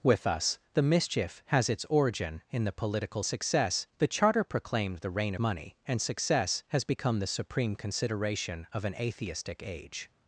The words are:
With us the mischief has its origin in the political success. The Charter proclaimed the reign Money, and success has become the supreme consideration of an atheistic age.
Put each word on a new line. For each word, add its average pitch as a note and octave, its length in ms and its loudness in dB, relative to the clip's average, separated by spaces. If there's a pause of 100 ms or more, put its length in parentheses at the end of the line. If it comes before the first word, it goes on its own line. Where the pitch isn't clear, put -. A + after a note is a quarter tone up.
With A#2+ 220 6
us E2 320 0 (160)
the D#3 80 4
mischief C#3+ 640 2
has B2+ 220 4
its A2 160 -2
origin G#2+ 640 2
in A#2+ 140 0
the G#2 80 2
political G#2 540 -2
success. - 640 0 (120)
The D3+ 80 4
Charter G#3+ 380 4
proclaimed G2+ 540 -2
the F#2+ 120 -4
reign G2+ 280 -2
Money, F2 360 -2 (120)
and B2 140 0
success - 680 0
has C#3+ 160 0
become B2 340 0
the G2 80 0
supreme A2 480 -2
consideration G#2 960 -4
of G#2 140 -4
an F#2+ 100 -2
atheistic A2 680 -6
age. - 460 -10 (180)